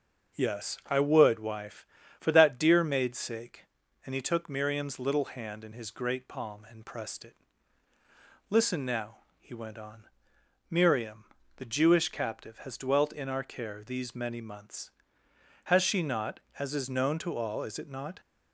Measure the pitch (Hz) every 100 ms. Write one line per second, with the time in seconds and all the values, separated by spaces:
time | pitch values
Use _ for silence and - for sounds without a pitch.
0 | _ _ _ - 120 104 - - - 139
1 | 143 156 139 110 107 107 104 - _ _
2 | - - - 160 156 123 156 170 160 139
3 | 127 127 - 113 120 - _ _ _ _
4 | - 135 - 170 170 135 143 143 143 -
5 | 131 147 139 131 110 107 110 113 110 -
6 | 123 127 - 139 110 104 107 113 110 120
7 | 107 - 117 _ _ _ _ _ _ _
8 | _ _ - _ _ 220 - 160 127 117
9 | 107 110 _ _ - 117 110 110 107 113
10 | - _ _ _ _ _ _ 165 180 135
11 | 110 107 - _ _ - 120 123 160 170
12 | - - 120 110 113 - 131 - 131 139
13 | 147 147 135 135 131 - 110 104 104 127
14 | 123 120 120 117 110 104 104 - - _
15 | _ _ _ _ _ _ - 185 180 196
16 | 156 113 110 - _ - 143 143 123 127
17 | 135 160 175 127 113 113 123 - 151 135
18 | 147 180 _ _ _